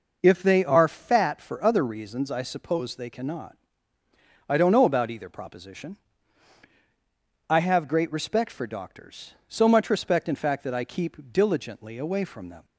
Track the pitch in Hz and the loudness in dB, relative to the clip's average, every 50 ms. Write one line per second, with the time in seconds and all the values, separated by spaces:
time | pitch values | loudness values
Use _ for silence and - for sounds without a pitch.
0 | _ _ _ _ - 180 190 - - 190 190 185 185 143 135 160 160 151 - - | _ _ _ _ 4 4 4 6 4 4 4 4 2 4 4 4 4 4 0 -10
1 | - - 240 226 185 147 147 _ - - 120 120 - 220 233 202 139 120 107 107 | -2 2 2 2 2 0 -4 _ -12 -12 -10 0 0 2 2 2 0 0 -4 -8
2 | 110 98 110 127 139 135 135 123 127 - - - - - 175 165 127 120 - - | -10 -8 -6 -6 -4 -4 -4 -6 -6 -8 -10 -12 -4 -4 -4 -4 -4 -8 -10 -12
3 | 123 120 - - 127 139 170 160 107 - - _ _ _ _ _ _ _ _ _ | -12 -12 -10 -10 -8 -8 -8 -8 -12 -14 -18 _ _ _ _ _ _ _ _ _
4 | _ _ _ _ _ _ _ _ _ - 143 151 175 180 202 247 254 - 135 127 | _ _ _ _ _ _ _ _ _ -2 2 4 4 6 6 6 6 4 2 0
5 | 120 113 117 107 104 87 - - 95 - - 90 87 98 92 - - 156 208 _ | -2 -2 -6 -12 -12 -14 -14 -14 -14 -14 -14 -16 -16 -16 -16 -14 -14 -14 -14 _
6 | _ _ _ _ _ _ _ _ _ _ _ _ - _ _ _ _ _ _ _ | _ _ _ _ _ _ _ _ _ _ _ _ -20 _ _ _ _ _ _ _
7 | _ _ _ _ _ _ _ _ _ _ 156 165 170 185 185 175 156 127 156 160 | _ _ _ _ _ _ _ _ _ _ 0 2 2 2 0 0 0 0 0 0
8 | 160 156 151 156 - - - 220 233 - - - 127 107 107 101 92 - _ - | 0 0 -4 -8 -6 -2 -2 -2 -2 -2 -8 -10 -10 -8 -8 -12 -12 -12 _ -20
9 | - - - - - - - _ _ _ - - 226 226 226 220 - - 214 - | -20 -20 -20 -20 -20 -20 -20 _ _ _ 0 2 4 6 6 4 4 2 -2 -2
10 | - - 180 170 _ - 147 - - 147 139 - _ 135 123 123 123 - - - | 0 0 -2 0 _ -4 -6 -2 -2 -4 -4 -2 _ -6 -6 -6 -6 -6 -6 -6
11 | 175 160 _ - 139 127 110 185 202 214 180 131 - 123 104 - 107 110 113 117 | -6 -6 _ -12 -20 -4 0 0 2 2 0 -4 -4 -10 -14 -14 -14 -14 -10 -10
12 | 143 165 190 202 196 - - - 92 87 85 82 - _ _ | -8 -6 -4 -4 -6 -6 -8 -14 -14 -14 -16 -18 -20 _ _